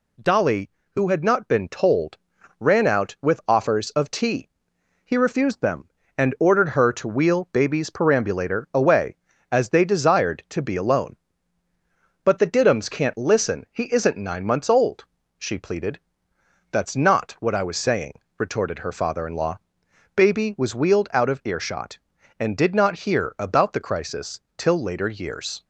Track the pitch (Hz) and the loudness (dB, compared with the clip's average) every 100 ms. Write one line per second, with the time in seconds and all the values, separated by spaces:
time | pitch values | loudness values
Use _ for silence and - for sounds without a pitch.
0 | _ - 120 202 170 104 98 _ _ - | _ -4 0 2 2 0 -4 _ _ -4
1 | 190 185 185 254 - 113 92 - 190 107 | 0 0 0 -2 0 0 0 0 2 2
2 | 76 - _ _ - _ 123 214 190 101 | -2 -12 _ _ -20 _ 2 2 4 2
3 | 98 - 143 165 - 113 - 107 - 151 | -2 -2 -2 0 2 2 2 -2 0 -2
4 | 143 - 233 196 - _ _ _ _ _ | -2 -2 -2 -4 -8 _ _ _ _ _
5 | _ 247 247 254 277 - 107 80 - _ | _ 0 0 2 -2 0 -2 -2 -12 _
6 | _ - 131 - 170 196 175 139 120 - | _ 0 0 4 4 4 2 2 2 0
7 | 117 113 165 175 180 123 139 156 156 - | -6 0 2 0 0 0 0 0 -6 0
8 | 160 135 101 90 90 98 139 135 139 143 | 4 4 2 -2 -2 -4 -2 0 4 4
9 | 67 - _ _ _ 127 120 160 180 196 | 0 -10 _ _ _ -2 2 2 2 2
10 | 143 180 92 82 _ 175 131 90 104 131 | 2 2 0 -4 _ -8 -4 -4 0 0
11 | 82 - _ _ _ _ _ _ _ _ | -2 -12 _ _ _ _ _ _ _ _
12 | _ _ - 190 190 247 233 117 - - | _ _ 0 2 2 4 4 4 -2 -4
13 | 131 - 131 220 - 78 - - 240 240 | -4 -2 0 0 0 -6 -8 -8 -2 0
14 | 202 95 95 90 98 131 - 240 226 - | 0 -2 -8 -6 -2 -2 2 2 2 -4
15 | _ _ _ _ - 98 - 87 90 143 | _ _ _ _ -10 -10 -6 -6 -6 -8
16 | _ _ _ _ _ _ _ 90 95 131 | _ _ _ _ _ _ _ -4 -2 0
17 | 170 185 - - 113 101 92 82 - 113 | 2 2 -2 -6 -2 -2 -4 -2 -2 -2
18 | 71 - _ _ 107 113 90 82 92 - | -6 -14 _ _ -6 -4 -4 -6 -10 -4
19 | 85 80 82 82 80 85 _ _ _ _ | -4 -4 -8 -4 -6 -6 _ _ _ _
20 | _ - 196 202 220 202 123 117 165 202 | _ 2 2 2 -4 -4 -4 -2 2 2
21 | 196 127 120 135 107 82 - 76 57 - | 2 0 0 -2 -4 -6 -6 -8 -10 -16
22 | _ _ _ _ 110 101 175 202 202 180 | _ _ _ _ -6 0 0 2 0 0
23 | - 151 87 - 101 135 190 - - 90 | -4 -2 -2 -6 -2 0 0 -2 -6 -6
24 | 82 - - - _ - 160 175 104 87 | -6 -10 -10 -16 _ -4 0 0 -2 -4
25 | 101 107 85 - - - | -6 -6 -10 -10 -12 -12